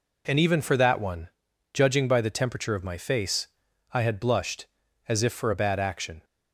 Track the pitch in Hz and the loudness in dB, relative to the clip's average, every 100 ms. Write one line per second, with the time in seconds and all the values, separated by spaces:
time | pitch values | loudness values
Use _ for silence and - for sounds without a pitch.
0 | _ _ - 139 165 165 - 135 123 127 | _ _ -2 2 4 2 2 4 4 4
1 | 101 85 82 _ _ _ _ - 139 139 | -2 -6 -12 _ _ _ _ 2 4 4
2 | 127 123 110 - 127 117 - 101 90 87 | 2 2 2 -2 -4 -2 -4 -4 -4 -8
3 | - 131 95 - - _ _ _ _ 127 | -4 -2 -2 -4 -6 _ _ _ _ -2
4 | 117 101 120 110 - - - _ _ _ | 0 0 0 0 -2 -10 -14 _ _ _
5 | - 110 117 - 117 101 104 98 98 - | -4 0 0 0 -4 0 0 0 -2 -4
6 | - 80 _ _ _ | -12 -14 _ _ _